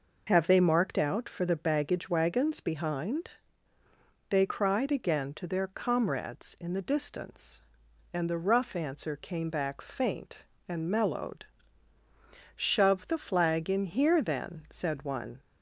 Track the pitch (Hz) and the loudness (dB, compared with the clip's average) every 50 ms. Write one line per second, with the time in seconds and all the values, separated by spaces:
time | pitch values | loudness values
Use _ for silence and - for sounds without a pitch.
0 | _ _ _ _ _ - 214 170 160 - 185 185 180 170 160 165 185 180 - 196 | _ _ _ _ _ 4 4 4 6 8 6 8 8 6 6 4 2 2 2 0
1 | 151 143 156 226 240 - - - 180 165 170 156 _ 165 156 151 147 - 175 175 | 2 2 0 -2 -4 -8 -6 -4 0 0 0 0 _ 0 0 0 2 0 0 -2
2 | - - 175 165 160 175 175 240 285 311 302 - _ - 165 143 165 156 151 135 | 0 -2 0 2 2 2 2 2 0 0 -2 -2 _ -4 -4 -2 -2 -2 -2 -2
3 | 147 196 262 320 349 - - - _ _ _ _ _ _ _ _ _ _ _ _ | -2 -2 -4 -4 -4 -8 -18 -20 _ _ _ _ _ _ _ _ _ _ _ _
4 | _ _ _ _ _ _ 202 190 190 190 - - 208 190 196 214 269 262 294 254 | _ _ _ _ _ _ 2 2 2 2 0 0 2 2 2 2 0 0 -2 0
5 | - 180 156 147 135 139 147 - - 160 185 190 190 190 _ - - 247 240 247 | 0 0 0 0 0 -4 -6 -8 -6 -4 -2 -2 -2 -4 _ -6 -2 0 2 2
6 | 233 180 139 120 76 92 123 - - - - _ 175 170 180 196 180 - 277 294 | 2 2 0 -2 -4 -8 -10 -12 -14 -16 -12 _ -6 -4 -4 -4 0 0 -2 -2
7 | - - - - - - - - - - - - _ _ _ _ _ _ _ - | -2 -4 -8 -10 -10 -10 -12 -14 -14 -14 -14 -16 _ _ _ _ _ _ _ -20
8 | _ _ - 175 170 170 170 170 165 190 226 247 247 - - 175 160 139 139 - | _ _ -4 -4 -2 -2 -2 -2 2 4 2 2 2 0 -4 -4 -4 -4 -6 -6
9 | - 165 147 - - - 185 165 165 160 160 151 139 139 139 - - - - - | -6 -6 -6 -6 -6 -6 -4 -2 -2 -2 -2 -2 -2 -2 -4 -8 -16 -16 -4 -2
10 | 262 214 139 - - _ - - - _ _ _ _ - 175 165 160 170 202 220 | -2 -2 -2 -4 -8 _ -18 -18 -18 _ _ _ _ -6 -4 -4 -2 0 0 2
11 | 226 175 135 - - - - - - - _ _ _ - _ _ _ _ _ _ | 2 0 0 -2 -6 -6 -8 -12 -18 -20 _ _ _ -20 _ _ _ _ _ _
12 | _ _ _ _ - - - - - - _ - - - - - 196 190 196 190 | _ _ _ _ -20 -20 -20 -20 -20 -20 _ -6 -4 0 4 4 6 4 4 2
13 | - - 330 311 - - 196 180 170 160 160 165 165 185 190 196 202 170 175 226 | 0 -4 -6 -6 -4 -2 2 2 4 4 2 0 0 0 -2 0 -2 -2 0 2
14 | 285 311 349 330 214 170 143 127 - - 160 156 151 - - - - 165 151 135 | 2 4 4 2 2 0 -2 -4 -4 -8 -10 -14 -16 -16 -10 -6 -4 -4 -4 -4
15 | 143 143 135 123 - 120 120 127 _ _ _ _ | -4 -4 -4 -4 -6 -8 -12 -14 _ _ _ _